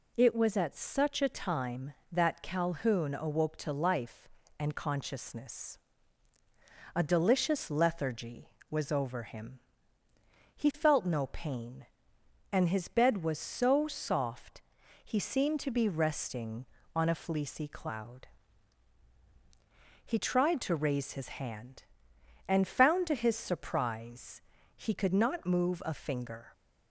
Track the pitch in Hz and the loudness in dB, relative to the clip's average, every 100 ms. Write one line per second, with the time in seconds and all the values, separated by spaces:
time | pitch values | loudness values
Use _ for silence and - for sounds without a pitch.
0 | _ - 247 226 226 202 160 - - - | _ 4 4 6 2 2 -2 -4 -4 0
1 | 285 - 269 - - 151 127 123 135 - | 0 2 -2 -2 -2 -2 -2 -4 -8 -12
2 | _ 170 170 - - 185 180 165 226 196 | _ 2 2 0 -6 -2 -2 0 2 2
3 | 147 135 156 151 156 - - 143 175 165 | 2 -2 -2 0 0 -2 -6 0 2 0
4 | 120 - - - _ - 147 - - 139 | -2 -12 -20 -20 _ -4 -4 -2 -2 -2
5 | - 131 - 113 123 - - - _ _ | -4 -8 -8 -12 -12 -14 -14 -16 _ _
6 | _ _ _ _ _ _ - - - 175 | _ _ _ _ _ _ -20 -20 -6 -2
7 | 156 175 180 262 - 302 - 151 165 - | 2 4 4 4 2 -2 0 4 4 2
8 | 135 117 117 120 - _ - 151 147 143 | -4 -4 -10 -12 -18 _ -4 -4 0 0
9 | 131 123 110 110 113 131 _ _ _ _ | 0 -6 -8 -10 -12 -16 _ _ _ _
10 | _ _ _ _ _ _ 294 - 302 285 | _ _ _ _ _ _ 0 4 4 4
11 | 185 156 135 - 156 123 117 131 - _ | 4 0 0 -4 -4 -4 -6 -14 -18 _
12 | _ _ _ _ _ 196 175 185 - - | _ _ _ _ _ 2 2 2 0 4
13 | 247 208 160 156 - - 247 269 302 - | 4 2 -2 -4 -8 0 2 4 2 -6
14 | - 165 120 120 - - _ _ - - | -2 0 0 -6 -16 -20 _ _ -20 -20
15 | - 208 - 269 285 311 285 233 220 160 | -4 -4 0 0 2 0 -2 0 0 2
16 | 156 156 - 123 113 113 131 - - 165 | 0 0 -6 -6 -6 -8 -10 -20 -6 0
17 | 165 165 - 156 143 - 147 - 165 110 | 0 0 -2 -4 -4 -6 -8 -6 -8 -8
18 | 113 127 - - _ _ _ _ _ _ | -10 -16 -20 -20 _ _ _ _ _ _
19 | - _ - - - - _ _ - - | -20 _ -20 -20 -20 -20 _ _ -20 -20
20 | - 226 - 254 302 320 - 160 151 143 | -4 -2 2 4 4 2 0 0 2 0
21 | - - - - 127 107 123 135 - - | -2 -8 -8 -6 -6 -6 -12 -18 -20 -20
22 | _ _ - - - 190 190 - 269 370 | _ _ -20 -18 0 2 2 6 6 6
23 | 359 269 233 220 - - - 156 123 113 | 0 2 2 0 -4 -6 -2 0 0 -2
24 | 117 120 - - - _ _ _ - 208 | -10 -14 -18 -20 -20 _ _ _ -4 0
25 | 190 190 233 339 - 175 175 175 - 151 | 2 4 2 0 0 2 2 0 -4 -4
26 | - 127 120 113 117 - _ _ _ | -4 -4 -4 -10 -14 -20 _ _ _